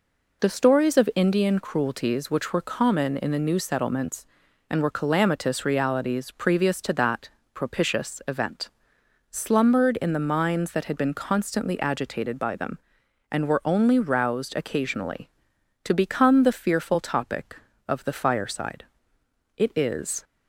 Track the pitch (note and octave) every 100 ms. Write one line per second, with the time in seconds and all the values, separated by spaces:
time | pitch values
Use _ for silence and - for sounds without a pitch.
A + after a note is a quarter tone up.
0 | _ _ _ _ G3 - B3+ C#4 D#4 C#4
1 | A3 - F#3 G3+ G3 G3 - D#3 C#3 -
2 | A#2+ A#2+ C#3+ D3+ - F3 - - A#3+ F3
3 | C#3 C#3 D3 D3 D3+ F3+ - C#3 A#2+ B2+
4 | C3 - - _ _ _ _ D#3+ D3 -
5 | D3 E3 G#3 D3+ C3 C3 C#3+ C#3 C3+ C3
6 | B2+ B2+ B2+ - - F3 F#3 F#3 - D#3+
7 | A#2+ A#2 - _ _ - C3 - E3 -
8 | - - - C3 A2+ - - _ _ _
9 | _ _ _ - - A3 A#3 B3 B3+ A#3+
10 | E3+ D#3 D3 D3+ E3 E3+ E3+ D#3+ - D3
11 | C#3 D3 - G3+ - - - F3+ C#3+ C3+
12 | C3+ - A#2 B2+ A#2 G2 - - _ _
13 | _ _ _ D3+ D3 D3+ D3+ F#3+ A#3 B3+
14 | F3 B2+ B2 A#2+ C3+ - - D3+ C3 G#2
15 | F2+ - - _ _ _ _ _ - F3+
16 | F#3+ - C4 C4+ B3+ - - E3 - E3+
17 | - B2 A#2+ - - - _ _ - C3+
18 | - - C3+ A#2+ G2 - - - - _
19 | _ _ _ _ _ - A3+ - C3 D#2
20 | - - _ _